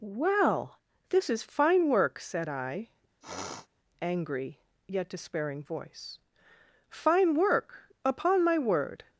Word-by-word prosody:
"Well! 315 - +1 0.3
this 375 -4 +2
is 230 -2 -1
fine 330 +4 +4
work!" 265 - +3
said 165 -3 -5
I, 140 - -6 1.1
angry, 155 -6 -4 0.3
yet 190 -2 -4
despairing 150 -5 -6
voice. 160 +2 -10 0.7
"Fine 330 0 +3
work, 410 +7 +1 0.2
upon 345 +8 +3
my 335 -1 +4
word!" 195 - -1
220 Hz, 105 wpm, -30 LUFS, -, 1.1 s, fine